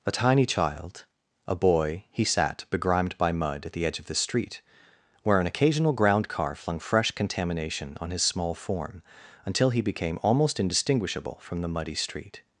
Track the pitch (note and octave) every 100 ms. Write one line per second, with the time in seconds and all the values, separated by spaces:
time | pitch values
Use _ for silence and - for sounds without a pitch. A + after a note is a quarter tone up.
0 | - - B2 C3+ B2 - D#2 D2 F2 -
1 | - _ _ _ - F#2 F#2 E2 D#2 E2+
2 | _ - A2 - D#2 - - F2+ F#2 F2+
3 | F#2 - E2+ E2+ D2+ C#2+ - E2+ E2 -
4 | - D#2 - B2 - - _ _ - _
5 | _ _ G#2+ G2 F2 - D#3 D3+ D#3+ C3
6 | G#2 G2+ G#2+ - D2 D2 - E2 - A2
7 | A2 - G2+ - F2 E2 D#2 - C#2+ D2
8 | E2+ F2 - F#2 E2+ E2+ - F2+ D2 F2
9 | _ - - - - - C3 A#2 G#2+ -
10 | E2+ E2 G2+ B2+ D3+ - F#2+ - - C3+
11 | F2+ - D2 - - F2 E2+ E2 D#2 D2+
12 | - D#2 F#2 - _ _